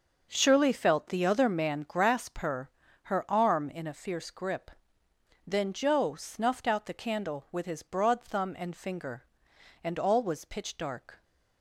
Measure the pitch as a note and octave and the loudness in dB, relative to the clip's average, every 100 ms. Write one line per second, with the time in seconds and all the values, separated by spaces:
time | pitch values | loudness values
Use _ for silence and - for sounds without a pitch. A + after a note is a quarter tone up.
0 | _ _ _ - C#4 C4+ C#4+ A3 F#3+ D3+ | _ _ _ 2 6 6 6 4 4 2
1 | - F#3 F3+ G#3 B3 E3+ D#3 D3 D3+ F3 | 0 0 2 4 2 2 0 -2 -4 2
2 | G#3 B3 - - E3 C3 C#3 _ _ _ | 2 2 -4 -6 -4 -4 -8 _ _ _
3 | - F#3+ - G#3 A3+ E3 D3 E3 D#3+ C#3+ | -4 -2 0 2 4 2 -2 -6 -8 -8
4 | - E3+ - - F#3 E3 - - _ _ | -6 -6 -8 -8 -4 -4 -8 -20 _ _
5 | _ _ _ _ - G3+ G3 F#3 C#4 D4 | _ _ _ _ -4 -2 -2 0 2 2
6 | F3+ D3 - - A3+ B3+ B3 G#3+ - E3+ | 2 -4 -14 -2 -2 0 -2 -2 -4 -10
7 | A#3 G#3+ F#3 C#3+ _ F3+ F3+ D#3 - F#3 | -6 -4 -4 -8 _ -6 -4 -8 -6 0
8 | A3 A#3+ - G3+ F#3+ F3 F3 E3+ G3 F3+ | 2 2 -2 -4 -4 -6 -8 -8 -8 -8
9 | C#3+ A#2+ _ _ _ _ - _ E3 E3+ | -8 -10 _ _ _ _ -20 _ -6 -2
10 | F3+ A#3 A3 D3+ - - - - D3+ B2 | 2 2 2 -6 -6 -10 -10 -8 -8 -8
11 | - - _ _ _ _ | -12 -20 _ _ _ _